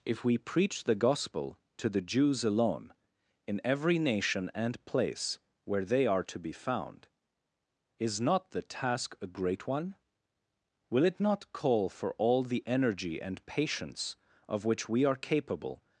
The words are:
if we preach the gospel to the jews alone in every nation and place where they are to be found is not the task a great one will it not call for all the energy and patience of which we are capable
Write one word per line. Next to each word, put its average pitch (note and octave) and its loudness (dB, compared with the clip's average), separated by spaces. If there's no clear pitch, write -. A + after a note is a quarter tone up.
if A#2 -4
we A#2+ 4
preach - -2
the A2+ 4
gospel G2+ 0
to - -4
the G2+ 2
jews B2 2
alone G#2 2
in G2+ -2
every D3 2
nation G#2+ 0
and A#2 -2
place - -2
where G2+ -2
they B2 2
are F#2+ 2
to - -10
be E2+ -6
found F2 -6
is G#2+ -2
not E3+ 0
the F#2 -4
task - -4
a G2 -8
great F#2 -2
one D#3+ -4
will C3 4
it F3+ 0
not G3+ 0
call A2+ 2
for - -4
all A#2+ 4
the B2 -2
energy G#2 0
and F#2+ -8
patience - -4
of G#2 -2
which A2+ 0
we A#2+ 4
are C3+ 2
capable G2 -4